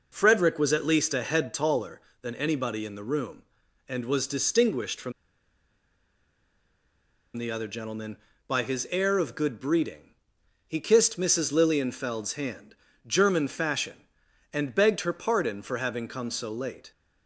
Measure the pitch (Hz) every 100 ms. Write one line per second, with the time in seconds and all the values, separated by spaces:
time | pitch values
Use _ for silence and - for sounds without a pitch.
0 | _ - 208 220 170 156 143 151 151 160
1 | - - - 160 131 - 156 135 95 101
2 | _ _ 123 117 147 147 123 110 107 101
3 | 107 147 107 78 _ _ _ _ - 127
4 | 117 139 - 139 - 226 240 139 101 -
5 | 127 - _ _ _ _ _ _ _ _
6 | _ _ _ _ _ _ _ _ _ _
7 | _ _ _ 120 117 113 107 113 110 110
8 | 110 104 _ _ _ 127 117 131 - 180
9 | 196 196 143 110 151 107 135 165 120 76
10 | - _ _ _ _ _ _ 160 - 226
11 | - - 180 170 147 147 165 151 127 117
12 | 127 113 104 - 139 92 - - _ _
13 | 120 180 202 175 139 - 160 135 - -
14 | _ _ _ _ _ 147 143 117 220 180
15 | 175 170 - 226 131 101 104 120 127 117
16 | 117 131 120 - 113 113 131 110 - _
17 | _ _